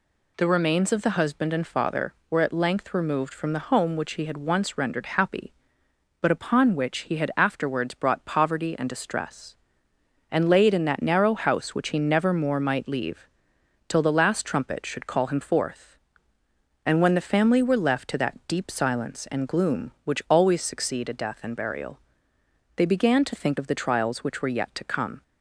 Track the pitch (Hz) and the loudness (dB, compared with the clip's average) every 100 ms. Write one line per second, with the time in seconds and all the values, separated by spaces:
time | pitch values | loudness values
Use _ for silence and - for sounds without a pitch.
0 | _ _ _ - 175 175 165 165 190 220 | _ _ _ -2 2 4 4 2 2 2
1 | 233 185 151 - 156 165 165 131 120 - | 0 2 0 0 -2 -2 -2 -2 0 -2
2 | - _ _ 165 165 165 170 196 - 185 | -6 _ _ 0 2 2 0 0 -2 -4
3 | 160 143 135 - 156 156 - 247 170 160 | -2 -2 -4 -6 -4 -4 2 2 2 -2
4 | 156 - 156 147 143 180 202 - 131 127 | -4 -6 -6 -6 -2 -2 -2 -4 -4 -4
5 | - - 190 - - _ _ _ _ _ | -4 -2 -2 -4 -12 _ _ _ _ _
6 | _ _ 165 160 - 240 262 160 127 - | _ _ -2 0 2 4 4 2 -2 -6
7 | - 160 156 - 196 - 143 131 123 - | -6 -4 -2 2 0 0 -2 -2 -4 -2
8 | 135 117 - 151 156 160 165 - 131 127 | 0 0 -2 0 2 0 -4 -4 -6 -6
9 | - - - - - _ _ _ _ _ | -6 -6 -6 -14 -20 _ _ _ _ _
10 | _ _ _ 160 165 180 214 190 156 139 | _ _ _ 0 4 6 6 4 0 0
11 | 156 175 208 220 147 110 - - - 156 | 2 2 2 2 0 0 -2 -8 -4 -2
12 | 151 156 185 180 143 143 139 135 120 139 | 2 2 2 0 0 -2 -2 -2 -4 -6
13 | 82 - _ _ _ _ _ _ _ 165 | -6 -10 _ _ _ _ _ _ _ 2
14 | 156 156 175 220 - 147 127 - - - | 2 4 2 0 -4 -4 -2 -8 -8 -12
15 | - 139 127 143 - 165 87 - - _ | -6 -4 -2 -4 0 0 0 -8 -20 _
16 | _ _ _ _ _ _ _ _ - 160 | _ _ _ _ _ _ _ _ 0 4
17 | 180 180 - 202 220 247 247 254 156 127 | 4 2 2 2 4 4 2 2 2 0
18 | - 135 123 - - 170 - - 135 120 | -4 -4 -4 -4 -6 -6 -4 0 0 0
19 | 113 - - 135 135 160 185 104 65 _ | -4 -10 -8 -6 -2 0 0 0 -4 _
20 | - 143 - 156 190 175 - - - 127 | -6 -6 4 4 6 2 -4 -6 -6 -4
21 | 120 120 110 - 107 117 110 71 67 - | -6 -6 -8 -8 -10 -6 -6 -6 -10 -12
22 | _ _ _ _ _ _ _ - 175 185 | _ _ _ _ _ _ _ 0 2 4
23 | 233 254 285 - 147 143 139 - - 120 | 4 4 2 -2 -2 -2 -4 -4 0 0
24 | 113 120 143 - 135 120 - - - - | 0 -2 -6 -4 -4 -4 -6 -8 -8 -4
25 | 123 - _ _ | -4 -6 _ _